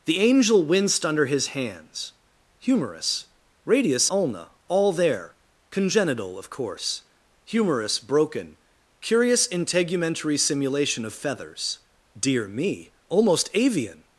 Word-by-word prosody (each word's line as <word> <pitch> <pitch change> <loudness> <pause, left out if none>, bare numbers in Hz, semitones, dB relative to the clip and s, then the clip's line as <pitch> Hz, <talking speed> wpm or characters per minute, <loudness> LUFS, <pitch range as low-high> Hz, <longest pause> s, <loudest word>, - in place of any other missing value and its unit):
The 160 +3 +1
angel 230 -3 +6
winced 180 +3 +2
under 155 -2 +2
his 140 -2 0
hands. 120 -11 -8 0.5
"Humerus. 255 0 -1 0.4
Radius 130 - +4
Ulna. 195 -1 -2 0.2
All 200 +3 +3
there. 175 -1 -1 0.4
Congenital, 180 - 0
of - - -14
course. - - -5 0.4
Humerus 165 - 0
broken. 145 - -2 0.4
Curious 245 +2 +4
integumentary 170 -4 -1
simulation 140 -4 +1
of 110 - -10
feathers. 110 - -6 0.4
Dear 130 -5 0
me. 95 - -5 0.2
Almost 215 -7 +3
avian. 250 +5 0
165 Hz, 105 wpm, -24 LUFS, 135-200 Hz, 0.5 s, angel